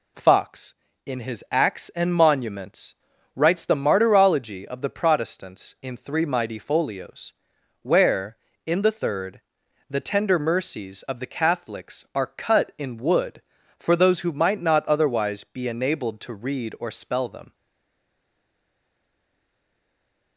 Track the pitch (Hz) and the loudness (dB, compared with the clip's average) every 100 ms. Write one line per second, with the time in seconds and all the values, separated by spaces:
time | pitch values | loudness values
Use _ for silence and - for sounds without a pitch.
0 | _ - - 127 - - - _ _ _ | _ 2 6 6 2 -16 -20 _ _ _
1 | - 127 120 117 - 131 160 - - 170 | -10 -8 -6 -8 -2 2 2 0 -8 -2
2 | 175 175 160 143 117 98 95 - - _ | 0 6 6 4 -2 -8 -10 -14 -16 _
3 | _ _ _ - 151 180 - 147 143 190 | _ _ _ 2 2 2 0 2 4 4
4 | 226 202 196 156 110 98 98 127 131 - | 6 6 6 2 -4 -10 -10 -6 -6 -2
5 | 170 147 113 - 95 92 - - 131 123 | 2 2 0 -8 -14 -14 -16 -12 -12 -10
6 | - 156 160 127 113 110 - 156 143 98 | -4 -4 0 0 -2 -6 -2 0 0 -6
7 | 87 - - _ _ _ _ _ 123 175 | -12 -14 -18 _ _ _ _ _ 0 4
8 | 175 101 101 - _ _ - 180 208 214 | 4 2 -4 -12 _ _ -4 0 0 0
9 | 123 98 95 92 _ _ _ _ _ 139 | -4 -4 -8 -12 _ _ _ _ _ -6
10 | - 202 208 175 151 175 - 113 95 95 | -2 -2 2 0 2 -2 -2 -8 -8 -10
11 | - 127 123 - 160 175 - 98 - - | -8 -8 -10 0 0 0 -6 -12 -10 -12
12 | - 143 131 - - 220 127 - 139 117 | -6 -4 -4 -6 2 2 2 -6 -8 -4
13 | 131 175 92 - _ _ _ _ - 170 | 0 0 0 -10 _ _ _ _ 0 4
14 | 185 180 175 143 170 208 165 156 156 151 | 4 2 -2 0 0 0 0 0 2 2
15 | 151 117 104 104 - 127 123 117 131 151 | 2 2 -2 -4 -10 -6 -6 -2 -2 -2
16 | 123 107 - 104 120 143 113 - 117 - | -4 -6 -12 -8 -6 -4 -6 -6 -6 -6
17 | - 123 120 95 87 _ _ _ _ _ | -4 -4 -4 -8 -18 _ _ _ _ _
18 | _ _ _ _ _ _ _ _ _ _ | _ _ _ _ _ _ _ _ _ _
19 | _ _ _ _ _ _ _ _ _ _ | _ _ _ _ _ _ _ _ _ _
20 | _ _ _ | _ _ _